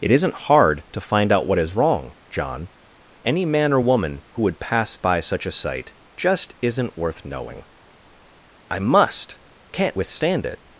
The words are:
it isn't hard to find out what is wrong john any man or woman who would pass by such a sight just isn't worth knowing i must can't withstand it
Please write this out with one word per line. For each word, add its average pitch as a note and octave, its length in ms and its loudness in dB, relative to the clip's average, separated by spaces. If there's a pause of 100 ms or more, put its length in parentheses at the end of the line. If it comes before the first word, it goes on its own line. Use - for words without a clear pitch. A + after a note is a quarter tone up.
it F2 100 0
isn't D#3+ 220 4
hard F#2 580 4
to - 80 -8
find G#2 320 2
out F#2+ 140 2
what F#2 120 2
is E2+ 180 -2
wrong A2 380 0 (160)
john C#2+ 400 -6 (540)
any D#3+ 200 0
man D3+ 300 2
or C3 60 6
woman G#2+ 440 2 (100)
who A2+ 100 -2
would F#2 180 0
pass A2+ 360 -2
by F2+ 220 2
such F2+ 260 -4
a F2+ 60 -4
sight C2 420 -6 (240)
just - 460 -2
isn't A#2+ 340 -2
worth E2 280 -4
knowing B1+ 400 -10 (1040)
i F#2 80 -4
must C#3 600 2 (340)
can't F3 260 -2
withstand D3 480 -2
it - 160 -8 (200)